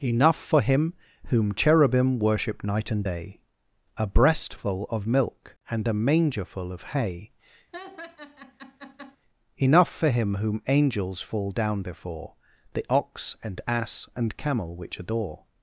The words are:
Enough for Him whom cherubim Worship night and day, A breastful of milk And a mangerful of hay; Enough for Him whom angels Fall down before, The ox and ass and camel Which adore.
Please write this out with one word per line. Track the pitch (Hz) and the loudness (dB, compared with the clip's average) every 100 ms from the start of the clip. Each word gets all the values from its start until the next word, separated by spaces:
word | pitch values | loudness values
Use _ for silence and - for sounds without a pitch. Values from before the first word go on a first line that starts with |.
Enough | 135 117 147 | 0 4 4
for | - - 147 | 2 2 2
Him | 117 135 160 - _ _ | 4 2 2 -4 _ _
whom | - 120 104 | 0 0 2
cherubim | 98 151 160 139 127 131 127 | 2 4 6 6 4 2 2
Worship | 107 107 - - | 2 2 -2 -4
night | 104 104 - | -2 -2 0
and | 107 | -2
day, | 95 87 87 - _ _ _ _ _ - | -2 -4 -8 -16 _ _ _ _ _ -6
A | 104 | 4
breastful | 117 139 156 - - 104 95 | 6 6 4 -2 -4 -4 -4
of | 101 110 101 | -2 -4 0
milk | 131 123 _ - - - | 2 0 _ -20 -20 -6
And | 113 110 | -2 -2
a | |
mangerful | 104 120 160 160 117 90 - 90 | 0 2 2 2 0 -6 -8 -8
of | 92 - | -8 -6
hay; | 139 110 87 104 _ _ _ _ 349 392 - 330 - 285 - 262 _ 254 _ 269 - 277 _ _ _ _ - | -4 -4 -6 -14 _ _ _ _ -16 -14 -16 -18 -18 -20 -20 -20 _ -20 _ -20 -18 -20 _ _ _ _ -2
Enough | 131 160 185 | 4 6 4
for | - 156 | 2 0
Him | 120 104 98 | 2 0 0
whom | 107 107 - | -2 -2 0
angels | 143 143 110 92 95 | 2 2 0 -4 -6
Fall | - 110 98 | -6 -4 -4
down | 98 107 104 | -2 -2 -2
before, | 90 85 90 82 80 _ _ _ _ | -6 -8 -10 -10 -12 _ _ _ _
The | - - | -8 0
ox | 135 - - - - | -2 -2 -10 -8 -8
and | 110 92 - | -8 -6 -4
ass | 120 113 - - | -2 -2 -8 -8
and | - 113 - | -4 -4 -2
camel | 147 127 85 | -4 -2 -4
Which | 85 90 - | -8 -10 -10
adore. | 87 113 95 80 _ _ | -4 -4 -4 -8 _ _